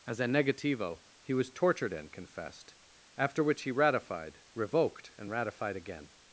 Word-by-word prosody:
As 115 0 -5
a 125 - +3
negativo, 140 - +1 0.2
he 130 - -2
was 130 0 +1
tortured 180 +5 +2
and 75 -1 -9
confessed, - - -13 0.4
after 140 +4 +2
which 150 -1 +2
he 135 - -2
ratified, 140 -2 +2
revoked - - 0
and 105 0 -11
ratified 105 -3 -3
again. 85 -5 -11
125 Hz, 150 wpm, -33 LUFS, 105-140 Hz, 0.4 s, a